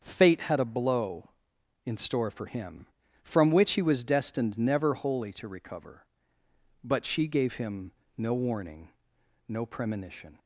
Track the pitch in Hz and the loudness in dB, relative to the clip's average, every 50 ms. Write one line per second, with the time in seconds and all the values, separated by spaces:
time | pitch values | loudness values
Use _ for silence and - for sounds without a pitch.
0 | _ - - - 185 175 170 - - - 156 135 127 117 113 127 120 131 127 123 | _ -18 4 6 8 8 8 4 2 0 0 0 0 -2 -2 -2 0 0 0 0
1 | 110 95 90 82 - _ _ _ _ _ _ _ _ _ _ _ _ 120 113 107 | -2 -4 -8 -12 -14 _ _ _ _ _ _ _ _ _ _ _ _ -8 -6 -4
2 | - - - 123 113 107 - - 107 - - 120 101 90 80 71 - _ _ _ | -4 -2 -2 -2 -2 -4 -6 -10 -12 -10 -8 -10 -10 -10 -12 -16 -20 _ _ _
3 | _ _ _ _ _ - - 165 151 156 156 185 202 196 - 208 180 160 147 123 | _ _ _ _ _ 2 4 6 6 8 8 6 4 4 2 0 2 2 2 2
4 | 120 123 143 143 139 - - 135 120 110 101 107 113 127 143 147 151 151 131 - | 2 0 0 0 0 -2 -2 0 -2 0 0 0 2 2 2 2 2 0 0 0
5 | - 139 135 127 113 101 98 - - 104 92 90 - - 92 85 78 73 69 - | -2 -2 -2 -2 -4 -6 -8 -10 -12 -10 -12 -12 -10 -12 -12 -12 -12 -16 -20 -20
6 | _ _ _ _ _ _ _ _ _ _ _ _ _ _ _ _ - 120 139 123 | _ _ _ _ _ _ _ _ _ _ _ _ _ _ _ _ -4 -2 -2 -2
7 | - - - - 156 156 151 143 131 123 - - 123 107 101 98 92 92 _ _ | -2 -4 -2 -2 -2 2 2 2 2 2 -2 -4 -6 -6 -6 -8 -8 -12 _ _
8 | _ _ _ - 113 113 120 123 127 123 113 104 92 82 78 78 80 78 _ _ | _ _ _ -4 -2 0 0 0 0 0 -2 -2 -4 -8 -12 -14 -18 -20 _ _
9 | _ _ _ _ _ _ _ _ _ - 107 110 117 113 - - 123 110 110 101 | _ _ _ _ _ _ _ _ _ -6 -4 -4 -4 -6 -6 -4 -4 -2 -4 -4
10 | 95 87 - - - 80 76 - _ | -6 -10 -14 -18 -18 -20 -20 -20 _